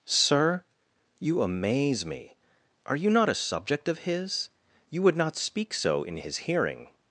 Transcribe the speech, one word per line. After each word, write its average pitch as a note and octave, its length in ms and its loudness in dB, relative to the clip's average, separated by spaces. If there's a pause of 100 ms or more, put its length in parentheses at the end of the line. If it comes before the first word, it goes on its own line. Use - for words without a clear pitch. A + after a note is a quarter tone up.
"Sir, D#3+ 580 2 (560)
you D#3 220 0
amaze G#2 640 0
me. C#2 300 -10 (500)
Are - 100 -2
you E3+ 140 0
not A3 200 4
a G2 60 0
subject - 520 -4
of E3 120 -2
his? F3+ 500 -4 (400)
You E3 120 -4
would F#3 140 6
not D#3+ 200 0
speak - 380 -6
so D2 300 0
in E2 140 -8
his D2+ 200 -8
hearing." E2 520 -2 (200)